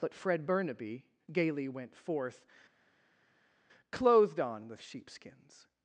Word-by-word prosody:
But - - -3
Fred 175 -5 -1
Burnaby 140 - -3 0.2
gaily 155 -5 0
went 130 -3 -11
forth, 140 -8 -6 1.4
clothed 230 -4 +6
on 115 -1 -4
with 110 - -16
sheepskins. - - -18
145 Hz, 105 wpm, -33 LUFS, 125-185 Hz, 1.4 s, clothed